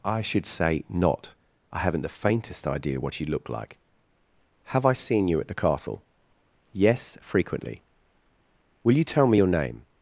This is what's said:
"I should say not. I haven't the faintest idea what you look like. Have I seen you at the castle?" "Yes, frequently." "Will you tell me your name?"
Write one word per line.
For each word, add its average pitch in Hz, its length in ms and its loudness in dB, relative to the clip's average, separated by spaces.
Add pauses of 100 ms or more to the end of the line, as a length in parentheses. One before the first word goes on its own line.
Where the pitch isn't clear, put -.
"I 110 180 -2
should 104 260 -2
say 82 420 0
not. 87 460 0 (360)
I - 80 -8
haven't 82 220 -2
the 76 160 -10
faintest - 480 -2
idea 69 360 -4
what 67 200 -8
you 78 60 -4
look 76 220 -6
like. 55 300 -12 (880)
Have 131 220 0
I 131 80 6
seen 107 340 0
you 80 140 2
at - 60 -10
the - 140 -8
castle?" 69 440 -2 (680)
"Yes, 107 480 2
frequently." - 640 -4 (1000)
"Will 120 140 6
you 160 80 2
tell 143 220 2
me 110 140 6
your 98 100 4
name?" 65 380 -2 (160)